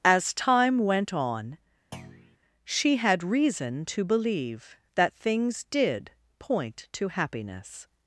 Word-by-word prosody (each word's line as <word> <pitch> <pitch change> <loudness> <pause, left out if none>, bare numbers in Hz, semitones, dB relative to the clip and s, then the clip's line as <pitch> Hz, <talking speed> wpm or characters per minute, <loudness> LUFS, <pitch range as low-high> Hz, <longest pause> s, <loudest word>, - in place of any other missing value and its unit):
As 185 -1 +6
time 255 -1 +4
went 200 -2 +1
on, 120 -3 -4 1.1
she 290 -2 +3
had 190 -7 +3
reason 175 - 0
to 200 - -2
believe 185 - -2 0.2
that 180 -1 +4
things 230 +1 -2
did 260 - 0 0.3
point 115 +2 -4
to 200 -2 -3
happiness. 110 - -7
185 Hz, 110 wpm, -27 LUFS, -, 1.1 s, As